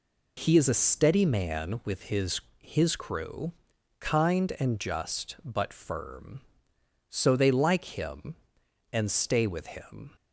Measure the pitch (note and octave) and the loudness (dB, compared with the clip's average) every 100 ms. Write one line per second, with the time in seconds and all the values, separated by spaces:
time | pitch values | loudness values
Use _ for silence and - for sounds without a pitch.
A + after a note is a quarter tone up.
0 | _ _ _ - - E3 C#3 A#2+ - - | _ _ _ -4 4 6 6 2 0 4
1 | D3+ F#3+ F#3 G#2+ F2 D#2+ D#2+ A#2 - F#2 | 4 6 4 2 0 -2 -4 -6 -4 -6
2 | - G2+ F#2 - _ _ - D3+ D#3+ - | -2 -2 0 -4 _ _ -4 2 2 0
3 | - E2 - - E3 - _ _ _ _ | -6 -6 -6 -8 -10 -10 _ _ _ _
4 | - D#3 D#3+ F3+ F#3 - C3 A2 F#2+ D#2+ | 0 2 4 2 0 0 0 0 -2 -4
5 | D#2+ - - - C3 G#2 - - - E2 | -4 -8 -10 -14 -6 -4 -4 -8 -8 -8
6 | C2+ C2 - - - _ _ _ _ _ | -8 -14 -14 -18 -18 _ _ _ _ _
7 | _ - C#3 B2+ C3+ B2+ D#3 F3+ - - | _ 0 2 4 4 4 2 0 -2 -8
8 | D#2 C#2+ C3 - _ _ _ _ _ A2+ | -8 -8 -14 -16 _ _ _ _ _ -2
9 | G#2 - - A#2+ A2 E2 - - - G#2 | 0 -2 0 2 2 -2 -10 -14 -14 -16
10 | B2 - _ | -18 -20 _